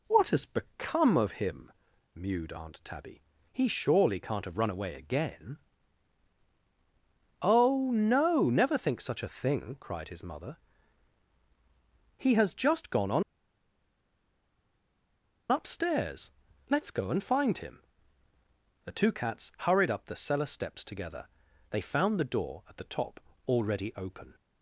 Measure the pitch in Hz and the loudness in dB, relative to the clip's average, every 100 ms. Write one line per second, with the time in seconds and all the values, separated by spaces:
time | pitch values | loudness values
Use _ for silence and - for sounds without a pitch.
0 | _ 220 - 135 - - - - - 330 | _ 4 6 0 0 -4 -6 -12 -4 4
1 | 294 151 104 - 98 67 64 _ _ _ | 4 6 2 0 -4 -4 -16 _ _ _
2 | _ 85 92 90 80 78 80 - - 78 | _ -8 -4 -4 -4 -10 -12 -14 -12 -12
3 | - - _ _ _ - 254 - - 175 | -12 -18 _ _ _ -2 0 0 2 4
4 | 160 92 - 104 95 87 110 92 95 69 | 4 0 -4 -6 -4 -2 0 0 -6 -8
5 | 69 135 156 - 87 147 _ _ _ _ | -4 -2 -2 -8 -14 -16 _ _ _ _
6 | _ _ _ _ _ _ _ _ _ _ | _ _ _ _ _ _ _ _ _ _
7 | _ _ _ _ 170 233 247 269 262 226 | _ _ _ _ 4 6 6 2 0 2
8 | 214 254 330 320 147 123 269 302 - 120 | 4 4 4 4 4 4 2 0 -2 -2
9 | - 117 92 - 127 143 69 135 - 85 | -6 -6 -8 -4 -2 -2 -4 -14 -8 -8
10 | 82 87 90 78 92 165 _ _ _ _ | -8 -10 -10 -10 -10 -14 _ _ _ _
11 | _ _ _ _ _ _ _ _ _ _ | _ _ _ _ _ _ _ _ _ _
12 | _ _ 262 226 202 - 269 320 - 110 | _ _ 4 4 4 2 0 0 0 0
13 | 98 123 - _ _ _ _ _ _ _ | 2 0 0 _ _ _ _ _ _ _
14 | _ _ _ _ _ _ _ _ _ _ | _ _ _ _ _ _ _ _ _ _
15 | _ _ _ _ - 277 - - 349 311 | _ _ _ _ -2 -2 0 -4 0 -2
16 | 87 - - _ _ - _ 285 - - | -2 -8 -12 _ _ -20 _ 0 0 -4
17 | 95 160 - 262 277 - 71 - _ _ | -2 -2 0 0 2 -2 -6 -14 _ _
18 | _ _ _ _ _ _ _ _ - - | _ _ _ _ _ _ _ _ -12 0
19 | 220 - 117 107 - - - 190 170 104 | 0 2 -4 -4 -12 -4 2 4 2 -2
20 | - 107 - 143 147 - 85 - - 104 | -6 -8 -2 0 -2 -4 -6 -8 -10 -8
21 | 85 76 - _ _ _ _ 107 - 143 | -8 -10 -16 _ _ _ _ -6 -2 0
22 | 196 208 131 117 73 78 - - - - | 2 2 0 -2 -2 -8 -16 -16 -8 -6
23 | - - - _ - 123 107 101 101 - | -6 -8 -20 _ 0 0 2 -2 -4 -6
24 | 92 - 64 - _ _ | -10 -10 -18 -20 _ _